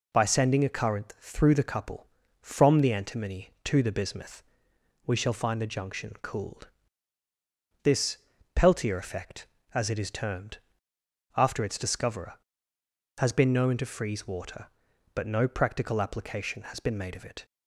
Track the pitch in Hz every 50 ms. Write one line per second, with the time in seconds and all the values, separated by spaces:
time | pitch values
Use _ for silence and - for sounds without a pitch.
0 | _ _ - 117 110 - - - 131 131 131 139 143 131 - - 120 113 107 101
1 | 104 - - _ - - - - 156 151 151 143 131 - - 110 - - - -
2 | - _ _ _ _ _ _ _ _ - - - 143 143 156 151 139 127 110 101
3 | 98 - - 117 107 98 95 92 - - _ _ _ - - 143 123 113 95 101
4 | 101 - - 117 - - - - _ _ _ _ _ _ _ _ _ _ _ _
5 | _ - 123 - - 127 117 - - 113 113 113 110 110 - 107 95 95 - -
6 | - 110 107 - - - - 107 98 - - - - - _ _ _ _ _ _
7 | _ _ _ _ _ _ _ _ _ _ _ _ _ _ _ _ _ 147 139 -
8 | - - - _ _ _ _ _ - _ _ - - 185 180 - - 113 95 90
9 | - - - 98 - _ - - - _ _ _ _ _ - 123 110 104 113 107
10 | 101 - - - - 107 95 90 98 110 - - _ _ _ _ _ _ _ _
11 | _ _ _ _ _ _ _ - 127 131 - - 110 98 - - - 104 - -
12 | - 120 104 92 82 - - _ _ _ _ _ _ _ _ _ _ _ _ _
13 | _ _ _ - 131 123 - - 135 131 127 127 127 131 127 117 131 - - -
14 | 117 104 104 104 - - 95 90 87 - - - - - _ _ _ _ _ _
15 | _ _ _ - - 110 107 110 123 127 - - 139 117 - - 127 - 117 107
16 | 101 - - 113 - - - 107 - - - - - - - - _ 127 113 101
17 | 95 90 90 - - - - - - _ _ _ _